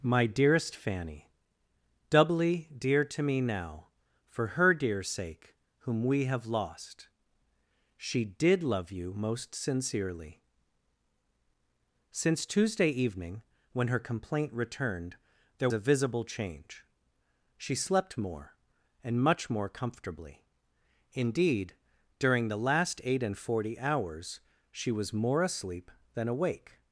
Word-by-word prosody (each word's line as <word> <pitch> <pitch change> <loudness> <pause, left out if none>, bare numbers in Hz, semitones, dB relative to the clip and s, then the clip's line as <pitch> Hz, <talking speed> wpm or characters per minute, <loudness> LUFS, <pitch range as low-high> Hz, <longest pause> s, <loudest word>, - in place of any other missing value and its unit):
"My 125 -1 +5
dearest 145 +8 +4
Fanny, 85 -7 -7 0.8
Doubly 170 +2 +5
dear 135 +4 +3
to 145 +1 -6
me 140 -2 +1
now 90 -11 -4 0.4
for 115 - -3
her 180 +8 +6
dear 115 - -1
sake 85 -5 -7 0.2
whom 115 -2 -3
we 135 +2 +3
have 130 -3 -2
lost. 110 -3 -5 0.9
She 120 -3 -2
did 165 - +3
love 100 - -2
you 90 -1 -8
most 110 +4 -4
sincerely... 100 - -3 1.7
Since 165 -1 +1
Tuesday 210 -5 +3
evening 110 - -3 0.3
when 125 -1 0
her 125 -1 +1
complaint 150 +7 -4
returned, 115 -7 -4 0.4
there 130 -2 +2
a 110 - 0
visible 135 -1 +2
change, 90 - -9 0.7
she 135 - -4
slept 190 +2 +1
more, 85 -9 -7 0.5
and 120 +2 0
much 160 +1 +3
more 105 -4 -2
comfortably; 85 - -9 0.7
indeed 120 - +1 0.5
during 125 -3 +3
the 105 -1 -3
last 160 +9 +2
eight 130 +1 +1
and 100 -4 -3
forty 115 0 -3
hours 115 - -3 0.3
she 125 - -3
was 105 -1 -3
more 120 +9 +2
asleep 95 - -4 0.2
than 115 0 -3
awake. 120 - -3
120 Hz, 120 wpm, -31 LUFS, 100-140 Hz, 1.7 s, her